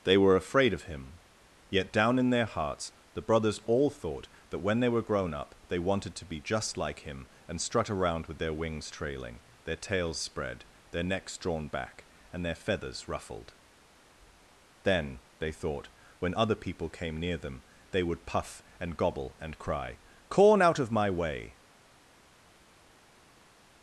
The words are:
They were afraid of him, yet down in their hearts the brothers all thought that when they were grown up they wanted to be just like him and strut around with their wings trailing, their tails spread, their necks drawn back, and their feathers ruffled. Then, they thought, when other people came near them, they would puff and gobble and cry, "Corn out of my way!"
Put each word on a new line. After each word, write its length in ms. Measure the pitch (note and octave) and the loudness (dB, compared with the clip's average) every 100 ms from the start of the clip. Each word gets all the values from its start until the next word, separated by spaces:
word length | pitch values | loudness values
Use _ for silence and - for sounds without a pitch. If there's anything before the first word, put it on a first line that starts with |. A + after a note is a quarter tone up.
They 140 | - G2 | 6 6
were 180 | G2 | 8
afraid 380 | F#2 - C3+ C3 | 6 4 2 4
of 100 | E2 | 2
him, 360 | - D2 C2 D#2+ - - - - - | -6 -12 -12 -18 -20 -20 -20 -20 0
yet 240 | F#2+ F#2 | 0 2
down 240 | A2 A2 B2+ | 4 4 4
in 140 | B2+ | 4
their 160 | B2 A2 | 2 0
hearts 440 | - D2+ B1 - - - | -2 -4 -4 -10 -14 -12
the 80 | - | -10
brothers 400 | D#2+ A2 G#2+ G2+ | 2 4 4 0
all 240 | - A#2+ C#3+ | 0 2 2
thought 380 | - E2+ C2+ - - - | 0 -8 -8 -12 -20 -10
that 100 | D#2 | -4
when 200 | F#2 A2 | 0 2
they 100 | B2 | 4
were 120 | A#2 | 2
grown 320 | G#2+ G2+ F#2 | 2 2 2
up 200 | D2 C2 - - | -4 -10 -14 -4
they 120 | F2+ | 0
wanted 360 | F2 G2 G2 | 2 0 -2
to 100 | - | -12
be 140 | E2+ D#2+ | -10 -10
just 360 | - G#2+ - | -2 -2 -2
like 240 | - D2+ D2 | -4 -6 -6
him 280 | - C2+ C2 - - | -12 -12 -14 -20 -10
and 140 | E2 | -6
strut 280 | - A#2+ A2 | 0 0 0
around 380 | G2 F2+ E2 D#2+ | 2 2 0 -4
with 120 | D#2 | -4
their 140 | D#2+ | -2
wings 360 | D#2 D#2+ D#2 - | -2 -4 -6 -10
trailing, 520 | - D#2 C2+ A#1+ A1+ - - | -8 -8 -6 -10 -14 -20 -14
their 120 | - | -8
tails 440 | D#2+ - F#2+ E2+ D#2 | -8 -2 0 0 -4
spread, 460 | - - C2 B1 - - - | -8 -6 -6 -8 -16 -20 -8
their 140 | E2+ | -4
necks 340 | F2 F#2+ - - | -2 -2 -6 -8
drawn 300 | F#2 D#2+ D2 | -4 -4 -4
back, 400 | C#2 A#1+ - - - - | -8 -8 -14 -20 -20 -12
and 120 | F2 | -6
their 100 | F2 | -4
feathers 520 | D#2+ - F2+ C2+ - - | -4 -2 -4 -4 -10 -8
ruffled. 460 | D2 - A1+ G#1+ - - - - - - - - - - - - - | -8 -8 -14 -14 -20 -20 -20 -20 -20 -20 -20 -20 -20 -20 -20 -20 -2
Then, 360 | G2+ F2+ D2 B1+ - - | 2 2 2 -8 -18 -8
they 140 | D#2+ | -6
thought, 380 | - E2 C#2+ - - - - | -4 -4 -4 -8 -20 -20 -4
when 160 | F2+ | -2
other 220 | F#2 A2+ | 2 2
people 340 | G#2 F#2+ F2 E2 | 0 -4 -6 -8
came 280 | - E2+ D#2 | -6 -6 -4
near 200 | F2 E2 | -4 -4
them, 260 | D2 C2 - - - | -6 -12 -18 -20 -4
they 120 | F#2+ | -2
would 240 | F2 E2+ - | 0 -4 -4
puff 360 | G2+ - - - - | -4 -4 -16 -20 -10
and 180 | F2 D#2+ | -8 0
gobble 400 | F#2 D#2+ C2 - | 0 0 -10 -10
and 180 | D#2+ D2+ | -12 -10
cry, 400 | - D2+ B1+ A#1 - - - | -6 -4 -6 -12 -20 -20 -2
"Corn 340 | - G#3 G#3 | 6 8 8
out 160 | F#3 D3+ | 6 4
of 140 | A#2 | 0
my 180 | A2 G#2 | 2 2
way!" 460 | F2 E2 B1+ A1 - - - - - - - - - - - - - - - _ - - - - - - - | 0 -2 -4 -10 -18 -20 -20 -20 -20 -20 -20 -20 -20 -20 -20 -20 -20 -20 -20 _ -20 -20 -20 -20 -20 -20 -20